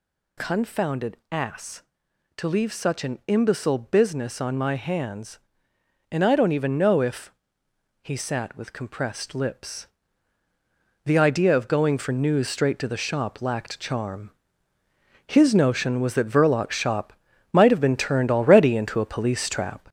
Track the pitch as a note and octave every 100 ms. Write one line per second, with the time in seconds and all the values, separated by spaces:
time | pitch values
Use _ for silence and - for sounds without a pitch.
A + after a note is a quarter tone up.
0 | _ _ _ _ - F3+ A3+ - E3+ C3
1 | A#2+ - _ D#3+ A#2+ - - - _ _
2 | _ _ _ - E3 F#3+ A3 - F3+ E3
3 | C3+ B2 - G#3+ A3 F#3+ D#3+ C3 A#2 G3
4 | A3 D3 A#2+ - B2+ C3+ C3+ C3+ E3 F3+
5 | B2 G2+ A2 - _ _ _ _ _ _
6 | _ D#3+ G3 C#4+ G#3 D3 C3+ C#3 G3 F3
7 | B2 - - _ _ _ _ _ _ _
8 | - C3+ - C3+ A2 - A2+ - A#2+ -
9 | B2+ - - B2+ C3+ - - - - _
10 | _ _ _ _ _ _ _ _ _ _
11 | C#3+ D#3 D3+ C#3+ F#3 C3+ A#2+ D3 D3+ C#3
12 | - B2+ D3 D3+ B2 - C#3+ - A#2+ A#2
13 | - D3+ A2+ - B2+ A#2 - - - B2
14 | G#2 G2 G2+ _ _ _ _ _ _ _
15 | _ _ - C#4 D4+ G#3 C3 B2 C3 B2
16 | B2+ C3 A2 C#3 D#3 A#2+ G#2 - B2 G#2+
17 | - _ _ _ _ F3 A3+ G3+ C3+ C3
18 | - C3+ B2+ A#2 A#2 G#3 C#3+ A2+ G#2+ A2+
19 | A2 - A#2 B2 - - G2 A2 -